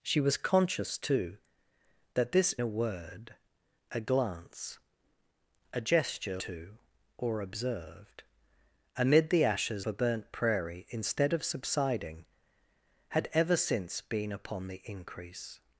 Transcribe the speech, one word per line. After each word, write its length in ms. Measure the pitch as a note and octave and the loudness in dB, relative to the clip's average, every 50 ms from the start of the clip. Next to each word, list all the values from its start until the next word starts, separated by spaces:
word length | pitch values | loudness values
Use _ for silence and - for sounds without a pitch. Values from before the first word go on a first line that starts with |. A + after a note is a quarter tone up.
| _ | _
She 160 | - - D3+ | 2 2 4
was 180 | C#3 C#3 C3+ | 4 4 2
conscious, 600 | - - - - F#3+ F#3 F3 - - G2 - - | 2 0 4 6 6 6 4 2 -4 -4 -4 -4
too, 400 | - - - C#3 A#2+ F#2 E2+ F#2+ - _ _ _ _ _ _ _ _ _ _ _ _ _ _ _ | -8 0 2 2 2 2 -2 -6 -12 _ _ _ _ _ _ _ _ _ _ _ _ _ _ _
that 160 | B2 A#2+ - | -2 -2 4
this 240 | - F#3 F#3 - - - | 4 4 4 4 0 0
a 60 | A#2+ | -2
word, 680 | A2+ G#2 A2 A#2 A2+ G2 F2 E2+ - F#2 F#2+ A#2 - - _ _ _ _ _ _ _ _ _ _ _ | 0 0 0 0 0 -2 -4 -8 -10 -12 -14 -14 -16 -18 _ _ _ _ _ _ _ _ _ _ _
a 100 | - A#2+ | -6 -4
glance, 760 | A2 - C3 C3+ B2 G#2 F2 E2+ E2+ - - - - - - - _ _ _ _ _ _ _ _ _ _ _ _ _ _ _ _ _ _ | 0 2 2 2 2 0 -2 -6 -10 -14 -14 -12 -12 -12 -12 -14 _ _ _ _ _ _ _ _ _ _ _ _ _ _ _ _ _ _
a 80 | - B2+ | -6 -4
gesture 600 | A2+ - E3 E3 C#3 - - - - G2+ F#2 F#2 | 0 4 2 2 2 0 -6 -6 -6 -6 -4 -4
to, 380 | - - F#2 D#2+ E2 G2 G#2+ - _ _ _ _ _ _ _ | -6 -6 -8 -10 -10 -12 -16 -20 _ _ _ _ _ _ _
or 240 | - B2 A#2+ A2 G#2+ | -4 -2 -2 -2 -2
observed, 840 | G2+ F#2+ F#2 G2+ A#2+ B2+ A#2 F2+ D#2+ D#2+ E2 E2+ G2 _ _ - - _ _ _ _ _ _ _ _ _ _ _ _ _ _ | -4 -6 -6 -4 -4 -2 -2 -4 -6 -10 -14 -16 -20 _ _ -20 -20 _ _ _ _ _ _ _ _ _ _ _ _ _ _
amid 340 | - B2+ C3 C#3+ D#3+ D#3+ D#3 | 0 4 6 6 6 6 6
the 140 | F#3 E3+ D3 | 4 6 6
ashes 420 | A2+ G2+ - - - A2+ G2+ F#2+ | 6 4 2 -2 -4 -4 -2 -2
a 80 | A2+ G2+ | -2 0
burnt 380 | - B2 A#2+ A#2 A2+ G#2 _ | 2 2 2 2 0 -4 _
prairie 540 | - - A#2+ A2+ A2 G2 E2+ E2+ F2 F2+ - _ | -4 0 2 2 4 2 0 -4 -8 -10 -12 _
instead 440 | - A2+ G#2 - - - C#3+ C#3+ E3+ | -8 -6 -4 -4 2 2 2 2 2
of 100 | D#3 - | 0 -2
subsiding, 840 | - - C3 - - - D3 C#3 C3+ B2+ A2 - D#2+ D#2+ E2 - _ _ _ _ _ _ _ _ _ _ _ _ _ _ _ _ _ | -4 -6 -6 -4 -2 0 0 2 2 0 0 -2 -6 -10 -12 -16 _ _ _ _ _ _ _ _ _ _ _ _ _ _ _ _ _
had 200 | - - - - - | -2 -2 -2 2 0
ever 220 | D#3+ E3 E3 F3+ | 0 4 4 2
since 460 | D#3 - - C#3 G#2 F#2 F2 - - | 2 2 0 0 0 -2 -4 -8 -12
been 300 | - _ A#2 G#2+ G#2+ G#2 | -6 _ -2 -2 -2 -2
upon 360 | G2+ G2 _ - G#2+ F#2+ F#2 | -6 -8 _ -6 -6 -4 -4
the 140 | F#2+ F#2+ F#2+ - | -6 -8 -8 -10
increase! 760 | - G#2 F#2+ F2 - - - F2 F2 F2 - - - - - _ _ _ | -10 -10 -10 -10 -10 -12 -12 -12 -12 -12 -14 -14 -14 -16 -18 _ _ _